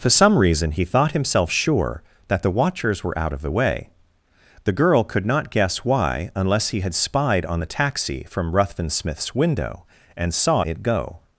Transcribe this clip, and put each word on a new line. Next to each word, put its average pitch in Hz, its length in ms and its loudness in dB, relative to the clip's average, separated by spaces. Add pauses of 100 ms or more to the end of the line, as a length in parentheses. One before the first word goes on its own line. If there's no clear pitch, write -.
For 131 80 2
some 196 300 6
reason 82 320 4
he 87 120 -2
thought 139 280 2
himself 107 400 0
sure 82 500 0 (260)
that 95 140 0
the 98 80 2
watchers 113 540 0
were 90 120 -4
out 80 180 -2
of 71 100 -8
the 71 80 -2
way. 98 380 -2 (720)
The 104 80 0
girl 143 320 4
could 98 240 -2
not 139 240 -2
guess 95 340 0
why, 90 480 0
unless 98 360 0
he 110 100 -4
had 92 160 -4
spied 120 500 0
on 85 140 -2
the 82 80 -2
taxi - 640 -4
from 85 260 -2
Ruthven 95 320 0
Smith's - 480 -6
window 120 480 -2 (320)
and 85 180 -2
saw 151 280 2
it 80 260 -2
go. 107 360 -2 (200)